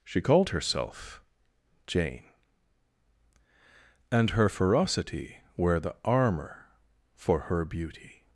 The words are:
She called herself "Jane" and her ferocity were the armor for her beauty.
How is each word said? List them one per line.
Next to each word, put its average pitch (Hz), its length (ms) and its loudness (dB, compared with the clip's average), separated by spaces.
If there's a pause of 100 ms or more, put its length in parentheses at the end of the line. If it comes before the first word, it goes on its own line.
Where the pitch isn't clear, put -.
She - 180 -4
called 170 280 4
herself - 720 -6 (640)
"Jane" 69 380 -2 (1900)
and 117 200 2
her 107 180 4
ferocity 95 880 0 (180)
were 87 240 2
the 80 240 -6
armor 110 640 0 (500)
for - 260 0
her 85 220 -2
beauty. - 640 -10 (100)